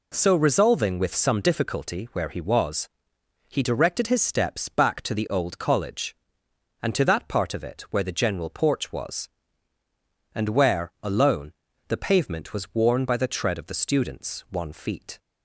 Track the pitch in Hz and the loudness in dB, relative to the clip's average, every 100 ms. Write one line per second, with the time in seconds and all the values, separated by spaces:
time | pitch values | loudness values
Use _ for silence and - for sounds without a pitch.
0 | _ - 196 180 151 135 220 208 104 90 | _ 0 4 6 4 6 4 4 2 2
1 | 90 - - 107 170 160 135 90 - 90 | 0 0 0 2 2 0 -2 -2 -6 -8
2 | 113 90 78 90 82 117 78 76 - _ | -6 -6 -4 -4 2 2 2 -4 -10 _
3 | _ _ _ _ _ - 123 120 170 - | _ _ _ _ _ -2 0 2 2 2
4 | 233 247 - - 90 - - - 131 - | 0 0 0 0 -2 -4 -6 2 0 0
5 | - 107 110 95 87 - - 120 73 - | -4 -4 -2 -2 -2 -4 0 0 0 -8
6 | - _ _ _ _ _ _ _ 113 107 | -10 _ _ _ _ _ _ _ -4 0
7 | 139 220 - 120 92 85 73 - - 101 | 2 2 0 -2 0 -4 -8 -14 -4 -2
8 | 90 85 113 95 82 - 156 - - 76 | -2 0 -2 0 -6 0 0 0 -4 -8
9 | - - - _ _ _ _ _ _ _ | -8 -10 -12 _ _ _ _ _ _ _
10 | _ _ _ 117 107 113 135 90 85 _ | _ _ _ -4 0 4 4 2 -4 _
11 | 104 101 143 87 73 _ _ _ _ - | -2 2 2 0 -6 _ _ _ _ -6
12 | - 196 - 82 - 104 - 113 113 127 | 2 2 2 -6 -6 -8 -4 2 2 2
13 | 127 120 127 - 98 90 80 - - 139 | 0 0 -2 -2 -2 -2 -6 -8 0 0
14 | 87 65 - - _ 92 82 - - 95 | 0 -6 -12 -12 _ -6 -6 -6 -6 -6
15 | - - _ _ | -10 -20 _ _